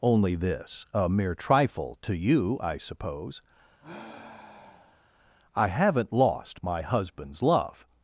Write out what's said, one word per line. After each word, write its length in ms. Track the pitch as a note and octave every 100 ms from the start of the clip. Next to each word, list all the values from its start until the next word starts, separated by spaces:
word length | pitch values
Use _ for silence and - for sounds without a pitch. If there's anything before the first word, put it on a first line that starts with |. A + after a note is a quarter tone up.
Only 340 | A#2+ A2+ F#2+
this, 500 | F2 F2+ C2+ - - -
a 140 | G#2+ F2+
mere 280 | G2+ F#2
trifle 640 | E2+ - C#3 C#3 - C2+ -
to 120 | -
you, 440 | F2+ F#2+ D3+ F#2 C3+
I 160 | E2+ D#2
suppose. 640 | - - F#2 D2 E2 - _ _ _ _ D3+ G3 A3+ - - - - - - - _ _ _ _ _ _ _
I 140 | G2+ G#2
haven't 440 | G2 G3+ C3+ A2+
lost 500 | A2+ B2+ D2+ - -
my 200 | F#2 E2+
husband's 600 | D2+ A#2+ F#2 - C#2+ C#2+
love. 440 | C#3+ E3 - - _ _